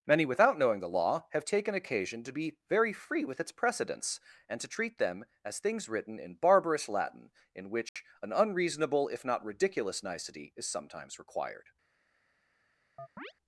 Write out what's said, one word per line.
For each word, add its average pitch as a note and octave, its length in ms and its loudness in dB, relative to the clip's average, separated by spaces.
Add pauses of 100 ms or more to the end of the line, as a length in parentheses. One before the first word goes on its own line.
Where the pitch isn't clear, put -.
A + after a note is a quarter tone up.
Many D#3 180 6
without G3 320 6
knowing A#2 220 4
the F2+ 100 -6
Law F#2 420 2
have D3+ 140 0
taken G#3 300 0
occasion A#2 480 -2
to C3 80 -10
be D3+ 260 -4 (120)
very G#3+ 220 4
free D4+ 320 -4
with C3+ 160 -6
its - 120 -4
precedents, - 680 -2 (300)
and A2+ 100 -6
to - 80 -8
treat A3+ 300 -6
them F#2+ 280 -2 (200)
as G#2 140 -8
things G#3+ 280 -4
written A2 300 -4
in - 180 -12
barbarous E3 540 6
Latin, E2+ 400 -2 (240)
in F#2+ 160 -12
which A2+ 340 -6 (180)
an G#2 100 -8
unreasonable, D#3 760 2
if A#2 160 -8
not B2 180 -2
ridiculous G#2+ 580 -2
nicety E2 540 -10
is - 100 -10
sometimes D2 540 -10
required. - 520 -10 (1800)